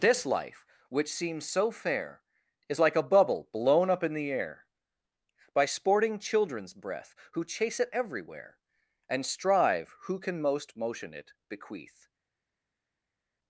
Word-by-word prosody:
This -, -, +5 dB
Life, -, -, -3 dB, 0.2 s
which 150 Hz, +3 st, -1 dB
seems 165 Hz, -3 st, -4 dB
so 190 Hz, +8 st, +1 dB
fair, 220 Hz, -, -4 dB, 0.4 s
Is 145 Hz, -, -4 dB
like 160 Hz, -1 st, +6 dB
a 160 Hz, -, +4 dB
bubble 195 Hz, +2 st, +5 dB
blown 140 Hz, +11 st, +5 dB
up 180 Hz, -1 st, +1 dB
in 160 Hz, -2 st, -1 dB
the 145 Hz, -2 st, -3 dB
air -, -, -5 dB, 0.9 s
By 140 Hz, -, +5 dB
sporting 210 Hz, +8 st, +2 dB
children's 190 Hz, -, -1 dB
breath, -, -, -10 dB, 0.2 s
Who 165 Hz, -, -3 dB
chase 220 Hz, +6 st, -2 dB
it 245 Hz, -, +2 dB
everywhere 230 Hz, -, -6 dB, 0.5 s
And 130 Hz, +1 st, -2 dB
strive 190 Hz, +7 st, +2 dB
who 185 Hz, +1 st, -5 dB
can 185 Hz, -4 st, -5 dB
most 145 Hz, 0 st, -2 dB
motion 115 Hz, 0 st, -6 dB
it 415 Hz, -, -15 dB, 0.2 s
bequeath. -, -, -14 dB
165 Hz, 140 wpm, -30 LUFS, 145-195 Hz, 0.9 s, like